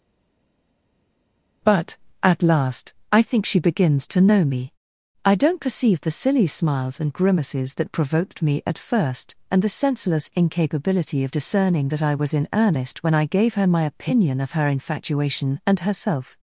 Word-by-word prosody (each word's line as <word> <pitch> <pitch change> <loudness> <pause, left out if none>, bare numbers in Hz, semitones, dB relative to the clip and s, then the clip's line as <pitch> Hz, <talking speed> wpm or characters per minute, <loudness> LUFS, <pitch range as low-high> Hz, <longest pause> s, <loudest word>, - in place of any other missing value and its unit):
But, 200 -5 +2 0.2
at 180 -3 +3
last, 140 -7 +1 0.2
I 210 +1 +7
think 230 -2 -1
she 190 - +3
begins 160 -4 +2
to 180 - +3
know 200 0 +6
me: 130 -3 -4 0.5
I 200 0 +5
don't 320 - +1
perceive 235 - +1
the 160 -2 0
silly 265 -7 +2
smiles 140 -4 -1
and 150 -3 -3
grimaces 145 -8 0
that 160 - -4
provoked 160 +5 -3
me 145 -2 0
at 170 - -4
first; 150 - -3 0.2
and 190 0 +3
the 210 0 +2
senseless 215 - 0
incapability 165 -2 -1
of 135 +2 -5
discerning 165 -1 +1
that 155 +2 -3
I 150 -1 +1
was 145 +1 -2
in 145 0 -1
earnest 165 - 0
when 160 -1 +2
I 155 0 +2
gave 215 +9 0
her 200 -1 +1
my 170 -3 +2
opinion 150 - -1
of 135 -1 -5
her 155 -3 0
infatuation 140 -1 -2
and 195 -2 +2
herself. 190 - -2
160 Hz, 165 wpm, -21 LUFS, 145-195 Hz, 0.5 s, I